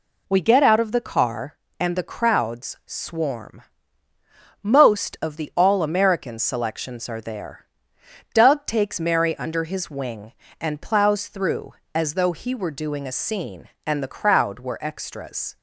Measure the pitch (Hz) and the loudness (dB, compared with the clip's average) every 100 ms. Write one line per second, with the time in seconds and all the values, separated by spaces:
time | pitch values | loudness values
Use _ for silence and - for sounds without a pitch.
0 | _ _ _ 196 170 247 269 214 220 233 | _ _ _ 0 6 6 6 4 2 -2
1 | - 165 120 113 135 _ _ _ 175 175 | -2 0 0 0 -8 _ _ _ -2 0
2 | 170 - 233 185 113 120 - - _ - | -4 0 2 2 0 -4 -12 -14 _ -12
3 | - 165 151 120 107 - - _ _ _ | -8 -4 -4 -4 -10 -18 -20 _ _ _
4 | _ _ _ _ - _ 202 262 277 208 | _ _ _ _ -20 _ 2 6 6 6
5 | - - 160 151 151 - 185 202 151 175 | -6 -6 -8 -6 -6 2 2 2 0 2
6 | 196 175 127 113 - 127 113 - - 120 | 2 2 -4 -6 -4 -2 -4 -6 -10 -10
7 | - 113 110 107 85 - _ _ _ _ | -8 -8 -6 -8 -10 -14 _ _ _ _
8 | - - _ 220 247 285 - 226 208 - | -20 -20 _ 6 6 6 0 -2 -2 -2
9 | 165 165 165 - 135 165 160 190 - 139 | 0 2 2 0 -4 -4 -4 -6 -6 -6
10 | 127 110 107 _ - - 160 151 - 214 | -6 -6 -14 _ -20 -6 -4 -4 0 2
11 | 208 208 - 190 190 123 - - _ 165 | 4 2 -4 -4 -2 -2 -6 -18 _ -4
12 | 156 165 180 170 247 254 180 139 156 147 | -2 0 -2 -2 -6 -4 -4 -4 -6 -4
13 | 139 - - 190 127 90 - _ - 147 | -6 -6 -6 -6 -6 -10 -18 _ -4 -4
14 | 135 - 208 180 113 101 127 117 151 - | -4 -2 2 2 2 -4 -8 -6 -6 -8
15 | - 107 82 - - - | -12 -12 -10 -10 -10 -12